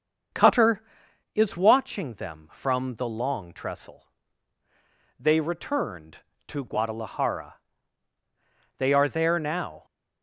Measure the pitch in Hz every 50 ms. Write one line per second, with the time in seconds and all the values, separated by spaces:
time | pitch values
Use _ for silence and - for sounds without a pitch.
0 | _ _ _ _ _ _ _ - 202 233 - 254 226 226 214 - _ _ _ _
1 | _ _ _ _ _ _ _ 208 220 202 - 170 185 208 247 269 - - - 208
2 | 165 131 107 - 107 85 80 78 78 - - - - 139 127 127 131 127 120 -
3 | 131 117 110 110 120 139 139 107 90 87 82 - - 104 87 - - - 71 69
4 | _ _ _ _ _ _ _ _ _ _ _ _ _ _ _ _ _ _ _ _
5 | _ _ _ _ 127 156 156 160 160 156 170 - - - 285 277 170 117 92 82
6 | 78 80 82 - _ _ _ _ _ - - 147 131 110 - 107 110 110 110 113
7 | 113 - - - 139 123 95 82 76 - - _ _ _ _ _ _ _ _ _
8 | _ _ _ _ _ _ _ _ _ _ _ _ _ _ _ _ 135 135 139 143
9 | 143 139 - 165 165 165 175 170 156 147 165 180 147 85 78 80 _ _ _ _
10 | _ _ _ _